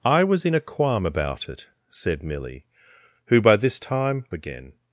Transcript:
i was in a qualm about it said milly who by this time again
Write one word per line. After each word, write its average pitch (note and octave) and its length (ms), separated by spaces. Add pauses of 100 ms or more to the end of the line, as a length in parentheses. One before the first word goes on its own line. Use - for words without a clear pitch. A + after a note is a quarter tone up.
i D3+ 200
was F#3+ 220
in E3 100
a D#3 40
qualm B2+ 460
about C#2+ 420
it - 200 (220)
said D#2 340
milly C#2 420 (600)
who A#2+ 160
by G#2+ 140
this B2 240
time C3+ 540
again C2 400 (200)